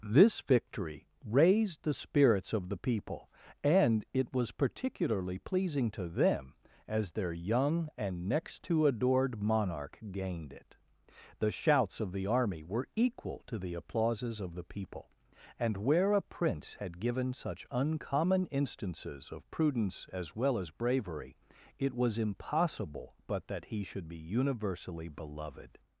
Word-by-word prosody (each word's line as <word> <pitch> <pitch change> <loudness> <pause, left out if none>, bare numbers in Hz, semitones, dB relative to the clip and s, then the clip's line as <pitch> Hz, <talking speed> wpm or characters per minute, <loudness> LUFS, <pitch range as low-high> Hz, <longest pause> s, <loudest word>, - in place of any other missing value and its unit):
This 155 - +8
victory 100 - +1 0.2
raised 175 - +5
the 150 - +1
spirits 120 -11 +4
of 95 -5 -1
the 100 - -3
people; 115 -1 -3 0.3
and 120 - +5
it 130 -1 +1
was 125 -3 +1
particularly 110 - -1
pleasing 150 - 0
to 95 -4 -5
them, 65 -5 +2 0.3
as 110 -4 -1
their 90 -4 -2
young 130 - +1
and 90 -3 -3
next 155 +10 -2
to 155 -3 +4
adored 130 -2 +2
Monarch 100 -9 0
gained 90 -6 -5
it. - - -19 0.6
The 105 -1 +1
shouts - - +3
of 95 -4 -3
the 95 -1 -2
army 105 -7 +1
were 110 +10 -3
equal 240 +3 0
to 115 -3 -5
the 90 -2 -5
applauses 115 +4 -1
of 90 -4 -6
the 90 - -7
people; 95 +1 -10 0.5
and 115 -4 0
where 160 - +4
a 200 - +5
Prince 160 - -3
had 90 -4 -7
given 125 +4 0
such 125 - -7
uncommon 155 +6 +1
instances 110 - -4
of - - -11
prudence 125 - 0
as 90 -4 -6
well 130 +2 +2
as 90 -6 -5
bravery, 115 - -2 0.4
it 135 -1 0
was 120 -3 +1
impossible 110 - -2
but - - -3
that - - -5
he 105 -2 -4
should 95 -3 -8
be 85 - -9
universally 95 - -2
beloved. 75 -1 -10
110 Hz, 145 wpm, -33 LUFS, 90-135 Hz, 0.6 s, This